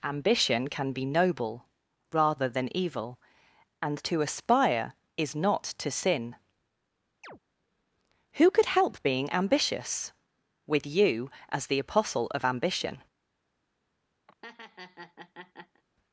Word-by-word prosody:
"Ambition 145 - +2
can 140 -1 -4
be 130 +1 -4
noble, 140 -7 0 0.4
rather 155 -4 +2
than 130 +4 -4
evil, 125 -10 -4 0.6
and 145 -1 -4
to 165 -3 -1
aspire 230 - +2 0.2
is 155 -1 -2
not 200 +7 0
to 145 - -5
sin. 130 -6 -1 2.0
Who 335 +5 +7
could 435 +1 +4
help 375 0 +2
being 135 +1 0
ambitious, 195 +11 0 0.6
with 150 -1 0
you 145 - +2 0.2
as 135 - -3
the 140 -1 +1
apostle 210 - 0
of 140 - -3
ambition? 125 +8 -1
145 Hz, 95 wpm, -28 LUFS, 130-185 Hz, 2.0 s, Who